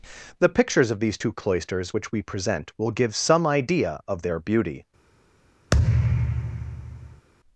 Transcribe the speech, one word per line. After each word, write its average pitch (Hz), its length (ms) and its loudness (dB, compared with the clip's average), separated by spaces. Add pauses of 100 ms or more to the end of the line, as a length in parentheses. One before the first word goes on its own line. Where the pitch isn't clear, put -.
(380)
The 180 100 6
pictures 175 400 4
of 107 100 -2
these 107 200 0
two 113 160 -2
Cloisters 92 600 -4
which - 220 -4
we 110 80 -2
present 95 560 -4
will 110 140 -2
give 113 260 0
some 165 300 4
idea 135 600 0
of 92 180 -6
their 85 180 -2
beauty. 87 460 -2 (2750)